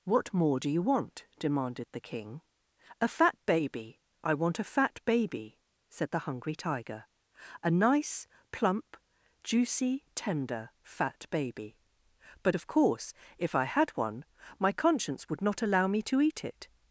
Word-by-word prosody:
"What 215 +3 +1
more 155 -8 +3
do 145 - -4
you 155 +4 +2
want?" 270 +7 0
demanded 130 -5 -2
the - - -8
King. 115 +4 -10 0.6
"A 230 - +4
fat 335 +8 +4
baby. 130 -7 -1 0.2
I 160 - +2
want 165 +6 0
a 270 +6 +2
fat - - -15
baby," 220 - 0 0.3
said - - -4
the - - -1
Hungry 140 +3 -5
Tiger. 120 - -5 0.6
"A 170 - +3
nice, 235 - +3 0.2
plump, 190 +4 0 0.5
juicy, 255 +3 +1
tender, 130 - -3
fat - - -4
baby. 115 -7 -5 0.6
But, - - +4
of - - -3
course, - - +2 0.2
if 170 -1 -2
I 130 -1 +4
had 300 - +3
one, 110 +5 -3 0.3
my 195 0 +4
conscience 235 - +1
would 155 - -4
not 205 +3 0
allow 190 -3 +4
me 210 +3 +1
to 265 +4 +2
eat 310 +1 +2
it. - - -10
170 Hz, 155 wpm, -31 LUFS, -, 0.6 s, A